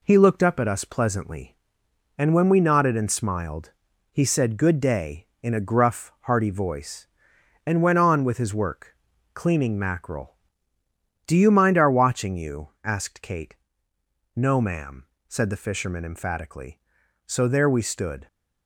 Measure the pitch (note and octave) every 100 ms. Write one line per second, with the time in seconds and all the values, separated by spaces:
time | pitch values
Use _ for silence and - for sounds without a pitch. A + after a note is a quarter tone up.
0 | - G3+ G3 - F3+ D3+ A2 F#2+ - -
1 | A2+ F#2+ - D#2 C2+ _ _ _ _ _
2 | _ - D3 E3+ F#3 F#3+ E3 D3 C3+ A2+
3 | G#2 - G#2+ F2+ E2 D#2 - _ _ _
4 | _ - C3 - A#2+ G#2+ D#3+ D#3 C3 A2
5 | D#2 D#2 _ _ A#2+ A2+ G2 A#2 A#2+ -
6 | - _ - A#2+ G#2+ F#2 F#2 D2 C#2+ -
7 | _ _ _ _ _ _ - E3 F3 F3
8 | F3 D3+ B2+ A#2+ A2+ G#2+ F#2 - - _
9 | _ _ _ - F3 E3 B2 G#2 F#2+ F2+
10 | - D2+ C#2 _ _ _ _ _ _ _
11 | _ _ - E3+ G#3+ G3+ F#3+ F3+ D3 B2+
12 | B2+ - G2 F2+ D#2 C#2+ D2+ _ G#2+ G2+
13 | - - - F2 D2+ _ _ _ _ _
14 | _ _ _ - C3+ C3+ G#2+ E2 C#2 C2
15 | _ _ _ - G#2+ G2+ - G2 G2 F2
16 | E2 E2 F#2 E2 D#2 - C2 - _ _
17 | _ _ - - B2 C#3 D3 B2+ G#2 -
18 | F2+ C#2 - _ _ _